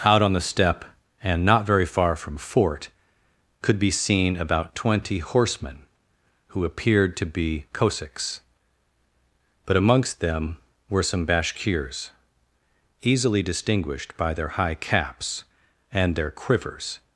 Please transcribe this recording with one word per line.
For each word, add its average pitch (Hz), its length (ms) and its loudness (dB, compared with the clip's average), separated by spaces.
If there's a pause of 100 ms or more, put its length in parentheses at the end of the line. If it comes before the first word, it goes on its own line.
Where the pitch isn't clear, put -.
Out 107 200 6
on 98 100 4
the 90 80 0
steppe, - 440 0 (360)
and 90 240 0
not 104 200 4
very 98 200 2
far 85 300 0
from 78 220 -10
fort, 82 520 0 (720)
could 110 160 0
be 95 140 2
seen 92 440 2
about 85 380 -2
twenty 104 460 -2
horsemen, 78 640 -2 (640)
who 90 180 -4
appeared 98 520 2
to - 80 -4
be 80 460 -4
Cossacks; - 680 -4 (1300)
but 95 100 2
amongst 120 420 2
them 80 380 -2 (320)
were 95 140 0
some 90 220 -2
Bashkirs, 82 840 -2 (920)
easily 120 400 2
distinguished 85 760 -2
by 82 160 0
their 80 160 -4
high 87 240 -2
caps - 680 -2 (480)
and 92 240 2
their 78 160 -2
quivers. - 720 -4 (140)